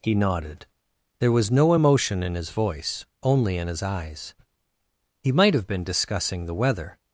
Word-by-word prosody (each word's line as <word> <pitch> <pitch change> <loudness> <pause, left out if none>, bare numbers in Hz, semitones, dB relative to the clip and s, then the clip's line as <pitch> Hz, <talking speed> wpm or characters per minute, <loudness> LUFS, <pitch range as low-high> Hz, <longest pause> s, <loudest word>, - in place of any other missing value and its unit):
He 110 -1 0
nodded. 90 -7 -2 0.5
There 120 0 +3
was 115 -3 +2
no 155 +6 +5
emotion 140 - +3
in 90 -1 -4
his 85 -1 -7
voice, 100 -9 -3 0.2
only 125 -9 +1
in 85 0 -5
his 85 0 -6
eyes. 85 -6 -7 0.9
He 135 - 0
might 195 +7 +6
have 105 -10 -1
been 95 -3 -4
discussing 90 -1 -2
the 85 - -7
weather. 130 +7 -2
100 Hz, 170 wpm, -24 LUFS, 85-130 Hz, 0.9 s, might